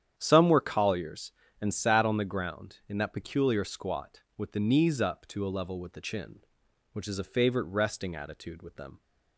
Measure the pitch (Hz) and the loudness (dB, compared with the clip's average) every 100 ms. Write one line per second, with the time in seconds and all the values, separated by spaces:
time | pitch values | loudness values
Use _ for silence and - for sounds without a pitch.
0 | _ _ - 156 170 151 - - 101 90 | _ _ 6 8 8 4 4 2 2 2
1 | 80 - - _ _ _ 104 - 117 110 | -4 -12 -18 _ _ _ -6 -2 4 4
2 | 113 107 98 95 87 - 98 - - 104 | 4 0 -2 -4 -6 -8 -18 -20 -8 -4
3 | 107 104 - 139 135 107 95 - 95 76 | -4 -6 -6 0 2 2 -2 -8 -6 -6
4 | - - _ - 104 104 104 139 165 139 | -8 -20 _ -10 -6 -2 2 4 4 2
5 | 98 - - 101 98 95 90 92 90 - | -2 -2 -10 -6 -4 -4 -6 -8 -10 -12
6 | - 107 64 - _ _ _ _ _ 107 | -8 -8 -10 -18 _ _ _ _ _ -10
7 | 101 98 95 127 123 123 85 98 110 - | -6 -6 -4 2 2 2 -2 -2 -2 -2
8 | 92 78 73 76 85 82 - - 69 - | -8 -8 -10 -12 -14 -14 -16 -14 -16 -16
9 | _ _ _ | _ _ _